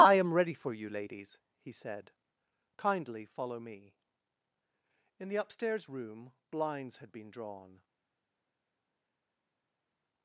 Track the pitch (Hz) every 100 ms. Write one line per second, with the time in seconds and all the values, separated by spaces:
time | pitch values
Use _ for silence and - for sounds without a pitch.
0 | 196 196 180 165 175 143 143 110 107 104
1 | 104 101 98 - _ _ 143 117 123 104
2 | 98 _ _ _ _ _ _ - 202 190
3 | 123 113 107 - 123 120 117 101 101 _
4 | _ _ _ _ _ _ _ _ _ _
5 | _ _ 190 208 208 - 226 220 160 135
6 | 113 110 127 _ _ 156 156 143 131 -
7 | 113 110 107 117 107 98 92 92 _ _
8 | _ _ _ _ _ _ _ _ _ _
9 | _ _ _ _ _ _ _ _ _ _
10 | _ _